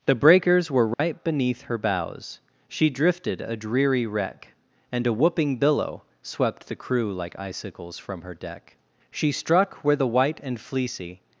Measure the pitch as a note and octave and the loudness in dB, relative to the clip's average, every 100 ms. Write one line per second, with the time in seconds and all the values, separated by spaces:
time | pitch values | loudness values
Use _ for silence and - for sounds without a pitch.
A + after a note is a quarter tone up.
0 | - B2 C#3+ F#3 F3+ F3+ E3+ C3 A2+ A2+ | 0 4 6 6 6 2 2 2 2 0
1 | E3 - E3+ D3+ B2+ A#2+ - A#2 G#2+ F#2 | -4 -2 -2 0 0 -2 -4 -2 0 0
2 | E2 - - - _ _ _ - D#3 B2+ | -2 -8 -14 -18 _ _ _ 0 0 2
3 | E3 E3+ - F#2 G#2+ A2+ G#2+ B2 C#3 B2+ | 0 0 -4 -4 -6 -6 -2 0 2 0
4 | A2+ G#2 F#2+ - - _ _ _ _ B2 | 0 -2 -4 -8 -20 _ _ _ _ -2
5 | A#2+ A2 E3 E3+ D3 B2 C#3 C3 E2 D#2+ | 0 2 2 2 -2 2 2 2 -2 -8
6 | _ _ - - A#2+ - - G#2+ - B2 | _ _ -16 -2 -2 -2 -12 -12 -2 0
7 | A2 F#2 F2 - G2 F#2 G2+ - F2 - | 0 -4 -6 -8 -10 -8 -12 -10 -12 -12
8 | - F2+ F2 E2+ F2 F2 _ _ _ _ | -10 -8 -8 -10 -10 -10 _ _ _ _
9 | _ - D3+ C3+ - E3+ G3 - D3 C#3+ | _ -4 -2 -2 2 2 2 0 0 2
10 | C3 A#2+ C#3 D#3+ C#3 A#2+ - C3 B2 - | 2 2 2 -2 -8 -8 -4 -4 -2 -6
11 | F2 F#2 _ _ | -10 -12 _ _